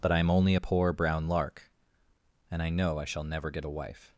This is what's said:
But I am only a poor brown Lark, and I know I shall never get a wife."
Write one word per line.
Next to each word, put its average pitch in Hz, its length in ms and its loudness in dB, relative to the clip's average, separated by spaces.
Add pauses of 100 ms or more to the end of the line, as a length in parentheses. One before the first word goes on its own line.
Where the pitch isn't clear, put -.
But 90 100 0
I 85 60 4
am 85 140 4
only 92 240 6
a 92 60 4
poor 90 340 2
brown 80 340 0
Lark, 85 460 -4 (760)
and 82 140 -4
I 82 60 -2
know 85 300 0
I 76 60 -6
shall 76 200 -8
never 78 260 -6
get 76 140 -8
a 76 60 -8
wife." 73 360 -12 (100)